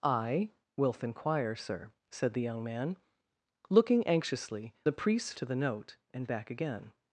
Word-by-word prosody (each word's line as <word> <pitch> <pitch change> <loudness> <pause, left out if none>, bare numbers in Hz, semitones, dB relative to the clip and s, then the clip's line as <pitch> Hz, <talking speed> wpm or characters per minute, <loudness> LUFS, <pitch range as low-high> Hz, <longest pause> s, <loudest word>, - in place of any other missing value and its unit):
I 145 - +2 0.3
wilf 135 -3 +2
inquire, 120 0 -1
sir," 110 0 -7 0.2
said 125 -4 -1
the 125 - 0
young 115 -1 -3
man, 125 +10 -3 0.7
looking 230 +3 +8
anxiously 125 -9 0
the 150 -1 +3
priest's 225 +2 +1
to - - -6
the 130 -1 -3
note 130 -6 -2 0.2
and 125 0 -6
back 115 -1 -4
again. 140 +1 -5
130 Hz, 150 wpm, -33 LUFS, 115-155 Hz, 0.7 s, looking